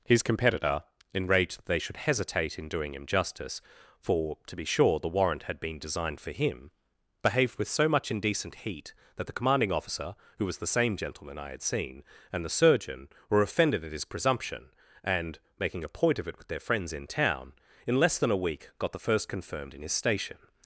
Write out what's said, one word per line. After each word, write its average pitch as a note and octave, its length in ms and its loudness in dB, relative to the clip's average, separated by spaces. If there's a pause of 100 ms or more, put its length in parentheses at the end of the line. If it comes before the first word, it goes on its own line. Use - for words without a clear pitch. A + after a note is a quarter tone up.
His A#2+ 200 6
competitor, F#2 600 2 (300)
enraged F#2 460 2
that - 60 -20
they E2+ 140 0
should - 180 -8
hesitate F#2 600 -2
in D#2 120 -10
doing D2 240 -4
him C#2 120 -10
justice - 560 -2 (380)
(for D#2+ 380 0 (100)
to - 80 -12
be D#2+ 100 -6
sure F2+ 340 4
the E2 140 -2
warrant F2+ 300 2
had E2 160 -8
been D#2+ 180 -6
designed D#2 420 -4
for - 120 -10
him), D2 400 -4 (500)
behaved B2+ 380 2
with G#2 80 0
so D3+ 200 2
much D3+ 220 2
indecent G#2 460 -2
heat, - 400 -10 (200)
that G#2+ 120 -6
the - 100 -10
commanding B2+ 340 2
officer - 440 -4 (240)
(who G#2+ 60 2
was F2+ 120 -4
the - 80 -6
same A#2+ 320 2
gentleman C#2+ 400 -8
I C#2+ 140 -8
had C2+ 100 -12
seen) C#2 420 -4 (300)
and E2+ 100 -2
the - 140 -4
surgeon C#2+ 520 4 (200)
were G#2 140 6
offended G#2+ 420 2
at D#2 60 -8
his D2+ 140 -6
presumption, F2 680 -2 (320)
and E2+ 340 -2 (220)
making F2+ 240 -2
a D#2 60 -8
point D#3+ 280 2
of F2+ 100 -6
it D#2+ 120 -10
with - 80 -18
their D#2 120 -6
friends F#2 340 -2
in C#2+ 120 -8
town, C#2 480 -2 (320)
in B2 140 2
less D#3+ 180 4
than B2 140 2
a F#2+ 120 2
week E2 360 -4
got F#2+ 120 -2
the D#2+ 80 -10
first A2 300 0
confirmed C#2+ 460 -8
in C#2+ 80 -10
his D#2+ 100 -4
station. - 460 0 (260)